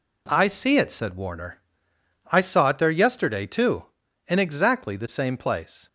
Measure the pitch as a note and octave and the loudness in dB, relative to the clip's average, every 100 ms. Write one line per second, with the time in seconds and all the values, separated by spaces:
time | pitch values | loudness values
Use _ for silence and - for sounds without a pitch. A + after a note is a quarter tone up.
0 | _ _ - D3+ G3 - B3+ C#4+ - - | _ _ -2 2 2 0 2 2 0 -4
1 | G#2+ F2+ F#2+ E2+ F2+ - _ _ _ _ | -6 -6 -8 -8 -12 -14 _ _ _ _
2 | _ _ - F3 F#3 F#3 C#3 C#3+ D#3+ D#3+ | _ _ 2 2 4 4 4 4 0 4
3 | A#3+ - D3+ G#2 G2+ - A#3+ G#2+ - _ | 2 2 -2 -2 -4 0 0 0 -8 _
4 | _ _ - F3+ F#3 C#3+ G#3 B3+ - G2+ | _ _ -2 -2 0 0 0 0 -4 -8
5 | A2+ - C3 B2+ C3+ F#2+ E2 - - | -6 -4 -4 -2 -4 -4 -6 -20 -20